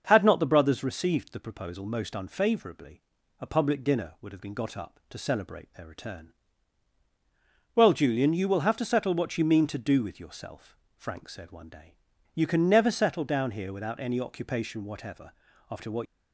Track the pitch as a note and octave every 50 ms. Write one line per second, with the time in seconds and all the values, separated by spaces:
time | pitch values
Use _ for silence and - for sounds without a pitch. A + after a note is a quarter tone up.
0 | _ - G3+ A3 F#3 G#3+ F3 E3 E3 C3 D#3 D3+ C3+ C#3 C3 - - C3 - -
1 | - F3+ F3 C3+ - - - - - A#2 G#2 - G2+ F2 F2 F#2+ G2 G#2 A#2 A#2
2 | G#2 - - G#2 F#2+ - - - G3 G#3+ A3+ - - F2+ E2 - D2+ C#2+ D#2 _
3 | _ _ _ _ _ _ _ _ B2+ - - D#3 D3+ C#3 D3 C#3 B2 C#3+ C#3+ A2+
4 | F2+ D#2 - _ - G2+ G2 F#2 - G2+ G#2 A#2+ A2+ A2+ - G#2 E2+ - _ _
5 | _ _ - A#2 - - C3 G#2+ F2+ - E2+ D#2+ E2 _ _ - E2+ D#2+ E2 -
6 | - A#2 G2 D#2+ D#2+ E2 _ _ _ _ _ _ _ _ _ _ _ _ _ _
7 | _ _ _ _ _ _ _ _ _ _ _ _ _ _ _ A#3 A#3 G#3 E3 -
8 | D3+ B2 A2 A#2 C3+ D3+ E3 F3 F#3+ G3 F#3+ E3 C#3+ G3+ A3+ - A#3 - - A3
9 | - G3 F3+ E3+ F3 - - - D#3+ D#3+ D#3+ D#3+ D#3 C#3+ - C#3 A2 D3 C#3 C3+
10 | A2 F#2+ - - F2 D2+ - - - - D2+ - - - _ _ _ _ _ _
11 | - - F#2 - - - - - F2 E2 - E2 E2 D#2+ D#2+ D#2 D#2 E2 _ _
12 | _ _ _ _ _ _ _ D#3+ D#3+ D#3+ F3 E3 E3+ F3+ G3+ A3+ G#3+ A#3 G3+ -
13 | A3 F3 - F3 D3 B2 D3 C#3 C3+ B2+ G2+ G#2+ F#2+ F#2+ G2 G2 G#2 A2 A#2 -
14 | C3+ B2 B2 B2 B2 - - - - - C3+ A#2 A2 - - A2+ G2+ G#2 G#2 -
15 | - G#2+ - - D#2 D2+ _ _ _ _ _ _ _ _ A2+ - - A2+ G#2+ A#2
16 | A#2 _ _ _ _ _